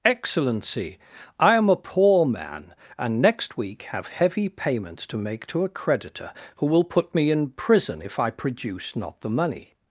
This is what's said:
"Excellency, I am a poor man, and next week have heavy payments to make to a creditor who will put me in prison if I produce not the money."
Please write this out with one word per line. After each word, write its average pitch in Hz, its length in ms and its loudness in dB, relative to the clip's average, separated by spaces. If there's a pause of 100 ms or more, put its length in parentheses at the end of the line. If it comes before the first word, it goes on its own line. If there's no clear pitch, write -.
"Excellency, 120 920 -2 (420)
I 214 160 6
am 214 140 4
a 185 60 6
poor 190 500 4
man, 78 480 -6 (240)
and 117 240 -2
next 226 340 2
week 104 280 -6
have - 240 -8
heavy 185 420 0
payments 107 580 -4
to - 100 -6
make 107 300 -6
to 165 160 -2
a 190 60 -2
creditor - 640 -2 (220)
who - 100 -2
will 165 180 4
put 170 300 0
me 151 160 2
in 151 220 0
prison 127 500 0
if 98 160 -8
I 117 140 0
produce 120 640 -6
not 101 260 -6
the 113 80 -6
money." 139 460 -4 (160)